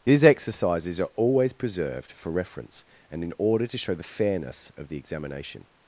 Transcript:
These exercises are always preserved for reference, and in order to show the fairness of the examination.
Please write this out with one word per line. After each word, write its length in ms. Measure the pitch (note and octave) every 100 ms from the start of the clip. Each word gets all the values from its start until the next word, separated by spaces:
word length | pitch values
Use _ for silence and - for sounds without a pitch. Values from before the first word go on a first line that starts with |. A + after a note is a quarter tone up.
These 200 | - C#3
exercises 760 | D3+ C#3 - - F#2+ F2 E2 E2+
are 120 | F2+
always 380 | - A#2 C3 B2+
preserved 580 | - A#2+ F2+ D2 B1+ -
for 200 | - E2+
reference, 540 | E2+ E2 - A1+ - - - _
and 120 | D#2+
in 100 | E2+ -
order 300 | G#2 A2 A#2
to 100 | B2
show 160 | -
the 100 | E2+
fairness 720 | - - G#2 F#2+ C2 - - -
of 100 | D2
the 100 | D2+
examination. 680 | - D#2+ D2 C#2 C#2+ G#1 G1+ _